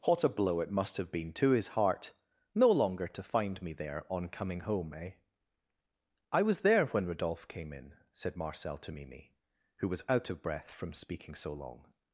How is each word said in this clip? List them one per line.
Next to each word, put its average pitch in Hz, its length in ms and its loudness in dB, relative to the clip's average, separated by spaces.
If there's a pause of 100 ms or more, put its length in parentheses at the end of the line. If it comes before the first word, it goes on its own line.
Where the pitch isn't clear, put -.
What 170 180 4
a 147 60 4
blow 95 320 2
it 80 100 -2
must 98 260 0
have 87 140 -4
been 82 220 -4
to 135 180 4
his 117 180 4
heart - 440 2 (420)
no 233 160 6
longer 95 360 2
to - 160 -8
find 101 380 -2
me 85 120 -6
there 76 360 -6
on 87 200 -4
coming 90 320 -6
home, 90 320 -2
eh?"" 85 200 -10 (1160)
I 156 100 4
was 208 200 2
there 202 260 6
when 101 180 2
Rodolphe 85 420 -2
came 78 240 -10
in," 69 240 -14 (160)
said - 240 -4
Marcel 78 420 -4
to - 140 -8
Mimi, 69 460 -12 (420)
who 101 100 -2
was 87 200 -2
out 127 220 2
of 90 120 -6
breath 76 280 -6
from 85 240 -8
speaking - 400 -6
so - 200 -2
long. 67 380 -12 (220)